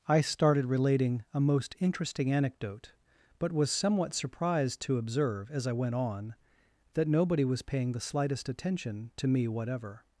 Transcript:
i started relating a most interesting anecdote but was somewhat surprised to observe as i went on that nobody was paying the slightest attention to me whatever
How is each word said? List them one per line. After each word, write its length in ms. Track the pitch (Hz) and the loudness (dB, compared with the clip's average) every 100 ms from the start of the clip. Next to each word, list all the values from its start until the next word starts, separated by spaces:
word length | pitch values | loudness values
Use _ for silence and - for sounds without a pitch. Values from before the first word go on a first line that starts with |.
| - | 4
i 140 | 156 | 2
started 440 | 147 - 156 143 | 2 2 4 4
relating 580 | 127 131 135 135 127 120 - | 2 2 2 4 2 0 -4
a 60 | 143 | 0
most 360 | 143 143 - - | 2 2 -2 -2
interesting 520 | 185 - 175 - 135 | -2 0 -6 -2 0
anecdote 600 | 143 135 - 107 101 - _ _ _ _ _ | 2 0 -2 -8 -8 -18 _ _ _ _ _
but 140 | 170 | -2
was 180 | 160 143 | 0 0
somewhat 420 | - 196 208 165 | 2 2 2 0
surprised 680 | - 131 - 170 170 131 - | -4 -8 -4 0 2 0 -2
to 160 | - 127 | -2 -2
observe 520 | 113 123 143 101 101 | 0 0 0 -2 -6
as 160 | 147 123 | -6 -4
i 40 | |
went 240 | 120 127 | -2 -2
on 400 | 120 123 101 107 - _ _ _ _ _ | -2 -2 -4 -10 -14 _ _ _ _ _
that 120 | - 156 | -2 4
nobody 380 | 151 175 160 | 4 4 4
was 160 | 131 127 | 2 0
paying 300 | - 139 123 | -2 -2 -2
the 80 | 120 | -2
slightest 500 | - 147 143 135 - | -4 -2 -2 -2 -6
attention 600 | 123 185 180 120 104 113 - | -6 -4 -4 -4 -8 -10 -2
to 100 | 135 | 2
me 200 | 131 117 | 2 2
whatever 560 | 113 113 127 107 107 _ _ | -2 -4 -6 -8 -14 _ _